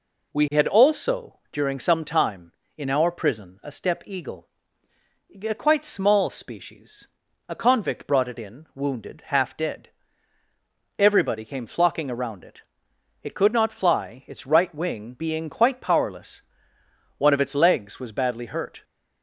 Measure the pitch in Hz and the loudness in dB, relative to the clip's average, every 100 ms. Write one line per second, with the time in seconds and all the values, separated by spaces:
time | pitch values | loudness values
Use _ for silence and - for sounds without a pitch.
0 | _ _ _ 147 147 147 151 208 285 302 | _ _ _ -2 2 2 4 6 6 4
1 | - 101 95 _ _ - 139 135 - 165 | -2 -2 -6 _ _ -4 -2 0 0 0
2 | 156 160 131 98 85 _ _ - 135 139 | 2 0 0 -4 -18 _ _ -8 -2 2
3 | 170 170 156 110 92 95 151 - 185 170 | 0 2 -2 -2 -10 -14 -12 -4 -2 -4
4 | - 190 131 92 _ _ _ _ _ _ | -6 -10 -8 -12 _ _ _ _ _ _
5 | _ _ _ 196 214 208 302 311 - - | _ _ _ -10 -6 0 2 2 0 0
6 | 196 208 165 - - 107 - - 110 - | 2 4 2 -4 -10 -12 -14 -18 -18 -18
7 | - _ _ _ - 170 233 254 151 123 | -18 _ _ _ -12 0 2 2 0 -6
8 | - 139 123 120 104 120 160 131 139 127 | 0 0 0 -6 -12 -14 -18 -4 -4 -4
9 | 101 78 - 139 127 - 156 - _ _ | -8 -14 -2 0 0 -4 -6 -6 _ _
10 | _ _ _ _ _ _ _ _ _ - | _ _ _ _ _ _ _ _ _ 2
11 | 202 202 131 107 110 135 117 - 170 165 | 4 4 0 -4 -6 -8 -8 2 2 2
12 | 143 120 120 98 95 - _ _ _ _ | -6 -4 -6 -8 -16 -20 _ _ _ _
13 | _ _ 147 - 208 226 220 - 180 127 | _ _ -12 0 2 2 -2 0 2 2
14 | 95 123 - 139 127 156 180 147 175 110 | -2 -14 -14 -12 2 2 2 -4 -4 -4
15 | 110 127 165 156 160 - 254 262 - 165 | -10 -6 -4 -4 -6 0 0 0 0 2
16 | 117 90 - - _ _ _ _ _ _ | 2 -6 -12 -14 _ _ _ _ _ _
17 | _ _ 147 139 135 143 170 151 101 - | _ _ 2 4 0 4 4 4 -4 -10
18 | 123 107 127 117 117 151 131 - _ _ | -6 -2 -2 -2 -8 -8 -8 -12 _ _
19 | _ _ | _ _